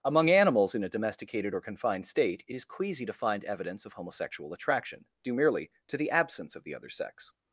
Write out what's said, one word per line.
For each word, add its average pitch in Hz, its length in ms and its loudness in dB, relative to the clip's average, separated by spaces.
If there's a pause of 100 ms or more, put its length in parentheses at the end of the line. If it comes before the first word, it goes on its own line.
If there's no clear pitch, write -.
Among 156 280 6
animals 156 420 6
in 107 100 0
a 92 60 -4
domesticated 104 640 -2
or 92 80 -2
confined 98 460 -2
state 107 400 2
it 123 80 -8
is 127 100 -8
queasy 180 420 -4
to 101 80 -6
find 104 300 -2
evidence 95 420 -6
of 104 80 -16
homosexual 82 600 -8
attraction, - 560 -4 (140)
due 123 100 -2
merely 123 380 2 (180)
to - 80 -6
the 151 120 -2
absence - 460 -2
of - 80 -16
the 76 100 -10
other 64 160 -12
sex. - 440 -10 (200)